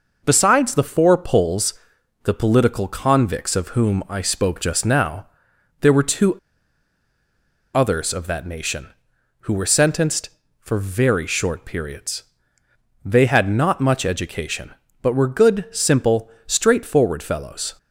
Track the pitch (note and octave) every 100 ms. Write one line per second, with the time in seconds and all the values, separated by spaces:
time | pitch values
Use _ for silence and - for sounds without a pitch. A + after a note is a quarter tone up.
0 | _ _ - C#3 G3 B3+ B3+ - C3+ -
1 | E3+ F3+ F3 A#2 E2+ F#2+ - - _ _
2 | _ _ - G2 A2+ A#2+ A#2+ - G2 -
3 | C3 C3+ A2 - - F#2+ F2 A#2+ A2+ F#2+
4 | - G2 F#2 - F#2+ F2 F2 D#2 A2 C#3
5 | F2 F#2+ - _ _ _ _ _ C#3+ C#3
6 | C#3+ - G3 - _ _ _ _ _ _
7 | _ _ _ _ _ _ _ B2+ A#2 E2
8 | - F2 E2+ E2 E2+ E2 - D#2 C#2 _
9 | _ _ _ _ - G2 G2+ - D3+ D#3
10 | D#3 - - _ _ _ - G#2+ G2 F#2+
11 | C3 G2 D#2 - F#2 D2+ - F2 D2 C#2
12 | - - _ _ _ _ _ _ _ _
13 | - A#2 B2+ B2+ G2+ G#2+ E3+ - C3+ C3
14 | F#2 F2 F2 - D#2 - C#2 - _ _
15 | B2+ B2+ C3 C3 A3+ G#3 - - - C3+
16 | A#2 A2+ - _ - - A3+ A#3+ - D3+
17 | A2 D2+ - D#2 C2+ - - - _